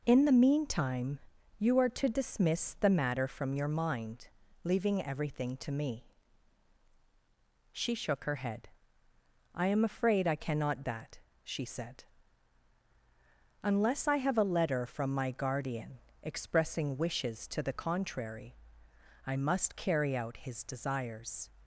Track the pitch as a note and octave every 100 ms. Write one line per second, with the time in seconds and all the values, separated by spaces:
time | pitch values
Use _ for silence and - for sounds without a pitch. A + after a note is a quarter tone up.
0 | - B3 D4 B3 C4 D4 D4 - C3+ B2+
1 | B2+ C#3+ - - _ - G#3+ B3+ B3+ -
2 | C4+ B3 - - E3+ E3 - - G3+ F3+
3 | B2+ B2 C3+ - C3+ C#3 C#3+ D#3 E3 B2
4 | A2 A#2 - - - - E3+ F#3 G3+ G3
5 | C#3 C3+ D3 - B2 B2+ - C#3 D3 A#2
6 | - _ _ _ _ _ _ _ _ _
7 | _ _ _ _ _ _ _ - - A#3
8 | - C#3+ - C#3 B2+ G#2+ - - _ _
9 | _ _ _ _ _ - F#3 G#3 A3 -
10 | A3+ G3+ E3+ D#3 - D3+ D3 C#3 C3+ A2+
11 | C3 - _ _ - - B2+ - A#2 B2+
12 | - _ _ _ _ _ _ _ _ _
13 | _ _ _ _ _ _ G3+ G3+ A3 C#4
14 | - C#4+ C4 A3+ G3+ E3+ D#3+ B2+ A#2+ -
15 | C3+ C#3 C3 B2 C3+ C#3 C3+ A2+ G2 C3
16 | - - - - - D#3+ D#3+ - D3 C3+
17 | E3+ - B2 A2 - - C#3 - E3 F3+
18 | F#3+ - A2 A2+ A#2 - - - - -
19 | - - - C3+ C#3+ F3+ - - - D#3
20 | D3 B2+ A#2 - - A#2 - B2+ C#3 C3+
21 | B2 A2 A2+ - - -